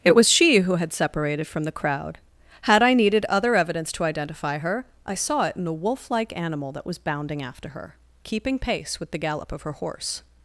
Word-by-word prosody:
It - - +7
was 230 -2 +9
she 335 - +9
who 185 -1 +1
had 165 -2 -3
separated 150 0 -2
from 160 -1 -5
the 155 - -5
crowd! 140 -2 -4 0.4
Had 215 +1 +6
I 250 +1 +7
needed 215 -2 +4
other 230 +4 +2
evidence 165 -3 +1
to 170 - -4
identify 150 -1 -4
her, 195 +11 -4 0.2
I 200 - -5
saw 285 +9 0
it - - -3
in 185 - -6
the 165 - -3
wolf 215 +14 -4
like 225 -2 -2
animal 150 -5 -5
that - - -12
was 175 -2 -7
bounding 150 -1 -5
after 125 -2 -12
her, - - -15 0.3
keeping 265 +4 -3
pace 230 -8 -4
with 170 - -10
the 170 - -6
gallop 150 -2 -5
of - - -10
her 150 - -7
horse. 135 - -6
170 Hz, 220 wpm, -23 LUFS, 150-220 Hz, 0.4 s, was